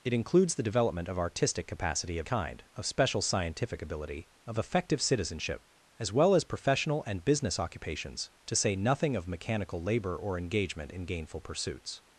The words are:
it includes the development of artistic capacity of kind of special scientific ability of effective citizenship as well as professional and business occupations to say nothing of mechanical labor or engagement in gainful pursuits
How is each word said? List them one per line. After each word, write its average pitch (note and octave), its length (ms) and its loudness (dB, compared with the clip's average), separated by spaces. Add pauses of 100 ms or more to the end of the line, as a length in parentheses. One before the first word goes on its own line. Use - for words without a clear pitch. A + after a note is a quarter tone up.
it A#2+ 100 0
includes E3+ 420 4
the B2+ 80 -2
development G2+ 460 2
of F2+ 100 -2
artistic - 480 0
capacity E2+ 500 -2
of D#2+ 100 -4
kind E2 440 -2 (100)
of - 100 -8
special A#2+ 360 2
scientific E2+ 600 -2
ability D2+ 460 -8 (180)
of A2+ 120 -4
effective D3+ 440 0
citizenship E2+ 640 -2 (340)
as G2+ 140 -4
well F3 240 6
as D#3 80 6
professional C#3+ 640 0
and F#2+ 180 -4
business C3+ 340 2
occupations - 720 -6 (160)
to - 100 -6
say G2+ 200 2
nothing B2+ 400 2
of F2+ 120 -2
mechanical F#2 540 -4
labor F#2+ 360 0
or F#2 200 -2
engagement F2 540 -2
in F2+ 140 -6
gainful D#2+ 340 -6
pursuits - 600 -8 (160)